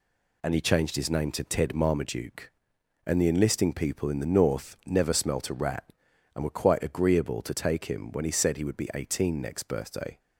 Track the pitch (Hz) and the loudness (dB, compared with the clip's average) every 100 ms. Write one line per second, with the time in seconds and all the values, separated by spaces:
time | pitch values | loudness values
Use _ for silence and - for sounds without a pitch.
0 | _ _ _ _ 82 82 - 85 80 - | _ _ _ _ -2 0 2 2 2 -2
1 | 69 80 73 - - - 78 78 80 73 | -2 -2 -2 -6 -4 0 0 2 2 0
2 | 65 62 58 - - _ _ _ _ _ | -2 -8 -10 -14 -20 _ _ _ _ _
3 | - 90 85 85 107 - 92 - 78 - | -2 2 4 6 4 4 0 0 -4 -2
4 | 73 71 73 95 82 67 - - - 92 | -4 -2 2 4 4 2 -6 -18 -2 0
5 | 78 - 80 67 - 65 71 65 _ _ | 2 0 0 -4 -6 -4 -4 -4 _ _
6 | _ _ _ - 76 - - 85 76 - | _ _ _ -6 -6 4 4 4 0 0
7 | 90 87 71 57 - - 80 80 - 58 | 4 4 2 -6 -6 -4 -2 -2 -4 -8
8 | 55 - 80 - 87 71 71 69 - 71 | -6 -4 -2 0 0 0 -6 -6 -8 -8
9 | 69 - 92 78 60 - - 58 - - | -6 0 0 0 -6 -10 -6 -8 -6 -10
10 | - - _ | -10 -12 _